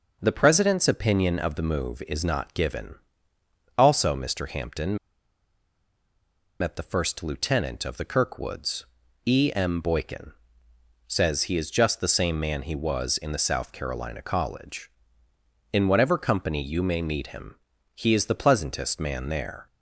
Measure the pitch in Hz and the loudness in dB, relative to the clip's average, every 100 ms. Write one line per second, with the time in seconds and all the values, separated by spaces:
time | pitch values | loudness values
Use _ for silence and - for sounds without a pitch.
0 | _ _ 107 - 143 160 202 185 - 117 | _ _ -2 6 6 6 4 4 2 2
1 | 113 98 92 85 85 80 80 76 64 58 | 2 4 4 2 -2 -2 -2 0 -2 -8
2 | - 78 85 73 - - 78 62 - 76 | -6 -2 0 -2 -4 -2 -2 -2 -12 -18
3 | _ _ _ _ _ _ _ - 139 143 | _ _ _ _ _ _ _ 4 6 6
4 | 85 67 65 - - 76 58 - 82 104 | 0 0 -4 -6 -6 -6 -8 -4 -2 -4
5 | _ _ _ _ _ _ _ _ _ _ | _ _ _ _ _ _ _ _ _ _
6 | _ _ _ _ _ _ 87 - - 92 | _ _ _ _ _ _ -4 -4 -4 -2
7 | 82 - 80 69 - 131 69 60 67 - | -2 -4 -6 -6 -2 0 -2 -6 -8 -8
8 | - 131 123 - - - - - - _ | -2 0 0 -4 -8 -6 -6 -8 -12 _
9 | _ _ - 131 143 - 90 87 85 82 | _ _ 0 2 2 0 -2 0 0 -2
10 | - - - - _ _ _ _ _ _ | -2 -12 -12 -20 _ _ _ _ _ _
11 | _ - 85 73 - 85 78 - 113 - | _ 0 2 2 0 -2 -2 2 2 2
12 | 90 - 87 80 78 73 67 76 78 65 | 0 2 2 0 -2 -4 -4 -4 -2 -2
13 | 62 - 78 76 - 65 - - 65 60 | -2 -4 -4 -2 0 0 -4 -8 -6 -6
14 | 58 55 - 90 67 - 87 - - _ | -8 -10 -4 -2 -2 -6 -12 -14 -16 _
15 | _ _ _ _ _ _ _ 101 98 98 | _ _ _ _ _ _ _ 2 4 4
16 | 131 175 - 101 90 76 69 80 92 85 | 4 2 2 0 0 -4 -2 0 0 0
17 | 82 73 - - - - _ _ _ - | 0 -4 -4 -12 -14 -20 _ _ _ -2
18 | 117 110 - - 139 120 73 - 62 - | 2 4 2 2 4 4 0 -4 -4 -2
19 | 76 65 67 78 92 - - _ | -4 -4 -4 -4 -6 -12 -20 _